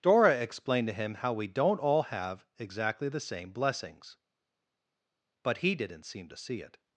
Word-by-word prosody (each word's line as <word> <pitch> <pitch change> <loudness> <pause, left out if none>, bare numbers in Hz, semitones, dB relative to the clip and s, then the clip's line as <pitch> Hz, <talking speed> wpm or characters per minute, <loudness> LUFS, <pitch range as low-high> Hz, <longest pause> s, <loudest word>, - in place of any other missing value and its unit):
Dora 210 +4 +9
explained 120 0 -1
to 110 - -2
him 110 0 -4
how 125 +4 -1
we 110 -3 -3
don't 185 - +3
all 145 +2 +4
have 95 -3 -6
exactly 110 +4 -3
the 155 - -4
same 95 -11 -8
blessings, 135 +5 -3 1.2
but - - 0
he 185 +3 +3
didn't 85 - -7
seem - - -11
to - - -18
see - - -7
it. - - -19
120 Hz, 170 wpm, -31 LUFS, 105-145 Hz, 1.2 s, Dora